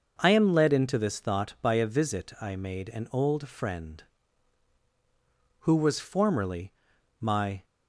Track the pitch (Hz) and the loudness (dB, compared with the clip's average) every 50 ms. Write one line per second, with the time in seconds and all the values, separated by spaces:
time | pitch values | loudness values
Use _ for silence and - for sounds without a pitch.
0 | _ _ _ - - 180 208 220 214 196 175 160 156 151 143 135 135 127 - 117 | _ _ _ 0 4 4 6 6 6 6 6 6 6 6 6 4 2 2 0 -2
1 | 107 104 - - - 113 98 98 104 - - _ - 120 113 113 113 107 110 143 | -2 -2 -4 -6 -4 -2 -2 -2 -2 -6 -8 _ -2 0 2 2 0 0 0 -2
2 | 160 139 - 90 - - - - 113 101 95 92 95 95 92 92 95 107 - 113 | -2 -2 -4 -8 -8 -10 -14 -12 -10 -8 -8 -8 -8 -8 -8 -8 -8 -8 -8 -10
3 | 117 - - 127 139 147 147 147 143 131 - - - 104 90 87 80 80 78 80 | -10 -6 -4 -2 0 0 -2 -4 -6 -12 -10 -6 -6 -6 -6 -6 -10 -12 -14 -18
4 | - _ _ _ _ _ _ _ _ _ _ _ _ _ _ _ _ _ _ _ | -20 _ _ _ _ _ _ _ _ _ _ _ _ _ _ _ _ _ _ _
5 | _ _ _ _ _ _ _ _ _ _ _ _ - 160 160 156 151 151 139 - | _ _ _ _ _ _ _ _ _ _ _ _ 0 2 2 4 2 0 0 -2
6 | - - - 180 208 214 175 113 98 92 90 87 92 101 _ _ _ _ _ _ | -10 -6 -2 0 0 2 2 0 -2 -4 -4 -8 -10 -12 _ _ _ _ _ _
7 | _ _ _ _ 113 113 104 104 101 101 98 95 _ _ _ _ _ | _ _ _ _ -2 -2 0 0 0 -2 -6 -8 _ _ _ _ _